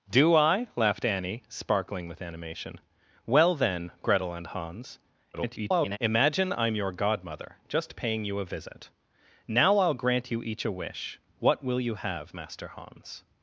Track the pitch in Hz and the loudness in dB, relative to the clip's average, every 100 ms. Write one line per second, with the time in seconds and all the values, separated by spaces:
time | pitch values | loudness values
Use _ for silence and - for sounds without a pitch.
0 | - 113 160 160 151 196 247 - 110 101 | 2 4 6 6 6 2 -2 2 2 2
1 | 117 98 92 110 _ - - 101 92 95 | 0 0 -2 -6 _ -14 0 0 0 -6
2 | 85 85 87 82 82 82 90 90 _ _ | -6 -8 -8 -8 -10 -8 -10 -12 _ _
3 | _ _ - 135 170 156 113 87 87 - | _ _ 2 6 6 4 0 0 -6 -6
4 | - 98 90 85 85 95 82 90 127 - | 2 2 2 -4 -6 -6 -6 -8 -14 -18
5 | _ _ _ - 120 - 104 185 120 101 | _ _ _ -6 -4 -4 0 2 2 0
6 | 113 113 143 151 185 - 117 107 98 87 | 2 4 2 2 -2 0 0 2 -2 0
7 | 104 104 90 78 - - _ 156 - - | 0 0 -4 -8 -12 -16 _ -4 -4 -6
8 | 117 110 104 101 92 90 - - - _ | -4 -2 -2 -4 -4 -6 -8 -16 -20 _
9 | _ _ _ _ - 113 165 208 180 127 | _ _ _ _ -2 2 4 4 4 2
10 | 123 123 - 117 113 107 117 90 80 - | 2 0 0 -4 -4 -4 -4 -4 -6 -8
11 | - - _ _ 123 151 131 127 120 107 | -12 -14 _ _ 2 2 0 -2 -2 -2
12 | 104 85 76 87 76 - 90 - 87 - | -4 -4 -8 -12 -12 -12 -12 -12 -16 -18
13 | - - _ _ | -18 -18 _ _